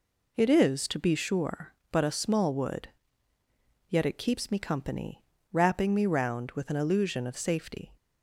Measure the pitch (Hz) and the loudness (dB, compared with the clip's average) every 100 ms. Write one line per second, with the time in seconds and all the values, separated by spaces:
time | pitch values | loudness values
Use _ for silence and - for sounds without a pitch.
0 | _ _ _ - 226 320 165 135 - - | _ _ _ 0 4 6 6 2 -4 0
1 | 180 156 - 190 151 - - _ _ 165 | 0 0 0 -2 -2 -6 -16 _ _ 0
2 | 147 - - 214 170 135 127 - - _ | 0 -2 0 2 2 0 -2 -4 -10 _
3 | _ _ _ _ _ _ _ _ _ 165 | _ _ _ _ _ _ _ _ _ 0
4 | 147 - - 240 - 202 - 147 - - | 0 -2 -4 -2 -4 -6 -2 -4 -4 -6
5 | - - _ _ _ 165 175 180 196 202 | -8 -12 _ _ _ 2 2 2 0 2
6 | 208 151 123 120 123 - 135 147 151 196 | 2 2 0 -4 -6 -8 -4 -2 0 0
7 | 190 127 123 127 - 165 - - - - | 0 -2 -6 -6 -4 -4 -4 -14 -14 -20
8 | _ _ | _ _